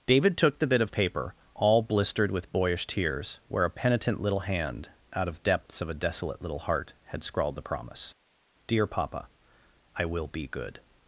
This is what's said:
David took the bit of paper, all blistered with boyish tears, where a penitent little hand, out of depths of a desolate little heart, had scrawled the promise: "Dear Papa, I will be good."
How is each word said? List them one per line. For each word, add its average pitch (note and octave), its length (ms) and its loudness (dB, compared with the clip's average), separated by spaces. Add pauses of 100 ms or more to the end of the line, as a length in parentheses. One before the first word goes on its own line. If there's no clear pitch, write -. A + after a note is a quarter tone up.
David D3+ 320 6
took - 220 4
the D3+ 80 2
bit B2+ 140 4
of G#2+ 100 0
paper, D#2+ 440 0 (200)
all A2 280 6
blistered G#2 480 2
with F#2+ 220 -4
boyish F2+ 340 2
tears, D2+ 640 -4
where - 160 0
a E2+ 60 0
penitent B2 500 0
little G2 200 0
hand, D#2+ 480 -4 (240)
out F#2 160 -2
of D#2+ 140 -10
depths - 380 0
of E2 80 -4
a D#2+ 60 -4
desolate E2 460 -4
little D2 200 -6
heart, D2+ 320 -4 (140)
had - 160 -8
scrawled D2 320 -2
the D2+ 80 -10
promise: - 500 -6 (540)
"Dear G#2+ 200 2
Papa, - 420 -4 (680)
I F2+ 80 -2
will E2 220 -2
be D2+ 200 -6
good." A1 340 -8 (260)